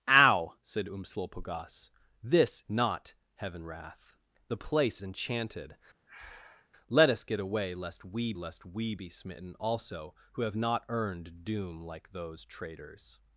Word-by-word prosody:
"Ow!" - - +10
said - - -4
Umslopogaas, 95 -2 -7 0.3
"this - - +5
not - - 0 0.2
Heaven 85 -4 -8
wrath. 80 -1 -13 0.4
The - - -2
place 145 -10 +1
enchanted. 110 +4 -5 1.1
Let 160 0 +9
us 115 -4 +1
get 110 -2 -2
away 95 -2 -2
lest 90 +1 -8
we 115 +4 -2
lest 85 -1 -10
we 110 +4 -4
be 95 -3 -11
smitten 90 0 -11
also 110 -8 -3 0.2
who 125 - -5
have 110 -2 -1
not 115 +1 +1
earned 85 -7 -4
doom 95 -7 -5
like 80 +3 -13
those 85 -3 -9
traitors." 80 -2 -12
95 Hz, 130 wpm, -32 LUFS, 85-110 Hz, 1.1 s, Ow